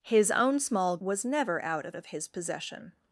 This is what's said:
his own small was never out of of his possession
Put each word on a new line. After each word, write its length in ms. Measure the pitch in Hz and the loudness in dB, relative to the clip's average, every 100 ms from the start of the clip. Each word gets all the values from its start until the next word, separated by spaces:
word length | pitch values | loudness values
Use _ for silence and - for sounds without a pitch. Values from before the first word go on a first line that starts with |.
his 300 | - 220 208 | 6 4 6
own 280 | - 254 285 | 4 4 2
small 380 | - 208 185 175 | 0 2 2 0
was 260 | 190 196 | -2 -2
never 380 | 247 294 240 165 | 0 0 0 -2
out 220 | - 160 | -2 -4
of 120 | 135 | -4
of 120 | 151 - | -12 -10
his 220 | 156 - | -10 -8
possession 680 | 185 170 170 - - 175 _ _ | -8 -6 -6 -8 -12 -18 _ _